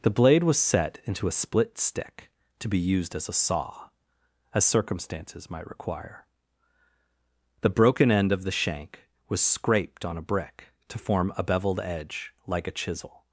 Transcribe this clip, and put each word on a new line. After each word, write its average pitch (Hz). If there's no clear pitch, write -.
The -
blade 131
was 160
set -
into 95
a -
split -
stick -
to -
be 98
used 90
as -
a -
saw, -
as 104
circumstances -
might 82
require. -
The 113
broken 123
end 101
of 92
the 95
shank -
was 95
scraped -
on 85
a 82
brick -
to -
form 98
a -
beveled 92
edge 80
like 87
a 90
chisel. -